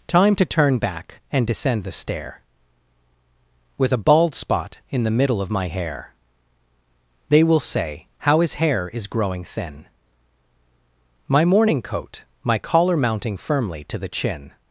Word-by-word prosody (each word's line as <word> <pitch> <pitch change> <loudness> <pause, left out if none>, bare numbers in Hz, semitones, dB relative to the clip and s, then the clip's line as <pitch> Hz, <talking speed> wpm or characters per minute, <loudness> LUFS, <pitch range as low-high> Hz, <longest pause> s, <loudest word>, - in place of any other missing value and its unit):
Time 185 +5 +5
to 190 - +3
turn 145 -5 +3
back - - -6
and 130 -5 +1
descend 115 -1 0
the 95 - -8
stair, - - -4 1.4
With 130 0 +1
a - - +3
bald 150 - +4
spot - - -1
in 125 -3 -1
the 110 - 0
middle 125 -2 +1
of 95 - -5
my 95 -4 -2
hair 80 -4 -7 1.1
(They 150 +2 +7
will 160 -2 +4
say: 75 +2 -1
"How 150 +2 +3
his 170 -2 +2
hair 140 - 0
is 115 -3 -5
growing 100 -6 -3
thin!") 75 -4 -10 1.4
My 145 +4 +4
morning 195 - +4
coat, - - -8 0.2
my - - +1
collar 175 +2 +2
mounting 115 - -1
firmly 95 - -3
to - - -6
the - - -8
chin 70 -1 -3
125 Hz, 150 wpm, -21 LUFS, 95-155 Hz, 1.4 s, They